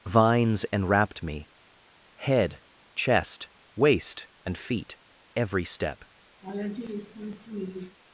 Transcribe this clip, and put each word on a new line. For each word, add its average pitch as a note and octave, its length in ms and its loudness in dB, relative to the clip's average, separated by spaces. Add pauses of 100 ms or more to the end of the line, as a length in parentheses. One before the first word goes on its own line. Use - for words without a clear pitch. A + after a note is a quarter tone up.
Vines A2+ 640 4
enwrapped G2+ 480 2
me, D2+ 280 -8 (640)
head, A#2+ 460 0 (340)
chest, - 540 0 (260)
waist, - 540 2 (160)
and F#2 120 -4
feet, - 400 -8 (380)
every G2 300 -2
step. - 380 -4 (2000)